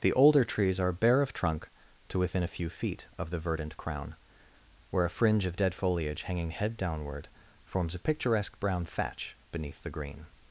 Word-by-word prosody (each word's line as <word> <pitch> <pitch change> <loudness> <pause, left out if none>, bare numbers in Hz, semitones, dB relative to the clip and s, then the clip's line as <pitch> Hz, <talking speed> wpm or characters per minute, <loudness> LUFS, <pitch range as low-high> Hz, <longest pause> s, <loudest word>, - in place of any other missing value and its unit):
The - - +4
older 145 +1 +9
trees 95 -5 +1
are 90 0 +3
bare 115 +9 +5
of 140 - 0
trunk 80 -3 -1 0.4
to - - -2
within 90 0 +1
a 85 - -3
few 85 -1 -2
feet - - -5
of - - -3
the 85 0 -2
verdant 80 -1 -3
crown, - - -6 0.7
where 90 - +3
a - - 0
fringe 110 0 +3
of 90 -1 -2
dead 95 -2 +2
foliage 85 -6 0
hanging 85 -3 -2
head 105 +7 -2
downward 75 -7 -4 0.3
forms 90 -3 -2
a 90 - -5
picturesque 115 - +1
brown 95 -4 0
thatch - - -4
beneath 75 -4 -6
the - - -5
green. 70 -2 -7
90 Hz, 190 wpm, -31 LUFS, 80-100 Hz, 0.7 s, older